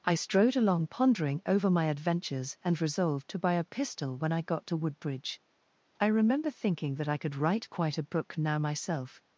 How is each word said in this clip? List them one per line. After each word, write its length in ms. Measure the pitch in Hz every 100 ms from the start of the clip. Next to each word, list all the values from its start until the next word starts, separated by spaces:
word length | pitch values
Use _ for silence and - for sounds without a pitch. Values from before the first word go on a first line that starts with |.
I 120 | -
strode 420 | 170 - 190 233
along 320 | 262 214 170 160
pondering 540 | - 262 226 147 143
over 240 | - 196 190
my 180 | 175 160
adventures, 680 | 147 165 170 - 135 131 -
and 180 | 175 160
resolved 460 | 160 170 175 143 -
to 100 | 180
buy 160 | 180
a 100 | 175
pistol 520 | 165 - 277 - 135 127
when 140 | 156
I 100 | 165
got 240 | 165 160 -
to 100 | 165
Woodbridge. 640 | 160 143 151 131 - - _ _ _ _ _ _
I 80 | 208
remember 440 | 220 220 277 311
thinking 440 | - 214 170 147
that 140 | 135 147
I 80 | 147
could 180 | 156
write 340 | 139 156 220 -
quite 300 | - 160 147
a 40 |
book 340 | 147 165 - -
now 220 | 156 151
myself. 600 | 147 147 - 151 127 - _